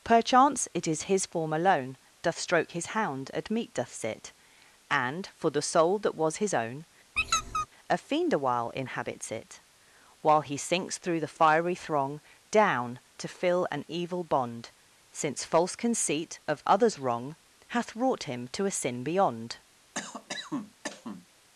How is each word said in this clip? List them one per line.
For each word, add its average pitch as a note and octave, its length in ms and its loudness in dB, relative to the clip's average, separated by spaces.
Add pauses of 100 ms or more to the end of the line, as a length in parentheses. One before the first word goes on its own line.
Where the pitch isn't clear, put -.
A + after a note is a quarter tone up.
Perchance B3 680 6
it F3 140 -2
is D#3 160 -2
his F#3+ 240 2
form D#3+ 260 -2
alone D#3 440 2 (260)
Doth E3+ 160 0
stroke - 340 0
his E3+ 160 -6
hound, C#3+ 460 -4
at D#3+ 160 -6
meat A3 240 -4
doth A#2+ 180 -4
sit, - 400 -8 (580)
And, C#3+ 460 0
for D#3+ 140 0
the D3 120 0
soul F3 380 4
that - 160 0
was D#3 220 0
his G#3 160 0
own, B2 320 -4 (1040)
A F3+ 80 2
fiend D4+ 380 0
awhile B2 360 0
inhabits A#2+ 600 -8
it; - 320 -12 (580)
While D3+ 220 6
he C3+ 160 -6
sinks - 400 -2
through E3 220 -2
the D3+ 140 -6
fiery E3 400 4
throng, D3 460 -2 (300)
Down, C3 480 2 (180)
to - 100 -10
fill F3+ 440 0
an C#3+ 180 -6
evil F3 340 -6
bond, A#2+ 480 -2 (400)
Since - 320 -6
false E3+ 320 2
conceit E3+ 720 -2
of D3+ 200 -2
others' G3+ 320 4
wrong B2+ 380 -4 (320)
Hath - 260 -4
wrought A#3+ 300 0
him B2 240 -6
to G3 180 -2
a G3 40 0
sin B2+ 320 -4
beyond. C3 580 -2 (1900)